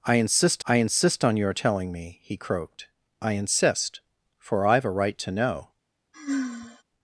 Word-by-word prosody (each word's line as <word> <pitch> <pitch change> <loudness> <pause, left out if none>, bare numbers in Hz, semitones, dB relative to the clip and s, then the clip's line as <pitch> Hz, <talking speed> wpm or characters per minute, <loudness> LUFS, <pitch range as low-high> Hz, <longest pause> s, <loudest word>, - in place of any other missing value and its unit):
"I 120 - +3
insist 120 - +3
I 120 - +3
insist 120 +9 +3
on 120 -4 +3
your 100 -2 -1
telling 95 -3 -1
me," 85 0 -13
he - - -10
croaked. - - -7 0.3
"I 110 - -2
insist; 100 -1 +1 0.4
for 100 - -2
I've 125 +4 +4
a - - -1
right 100 +2 -2
to - - -6
know." 115 +7 -3
105 Hz, 155 wpm, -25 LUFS, 95-120 Hz, 0.4 s, I've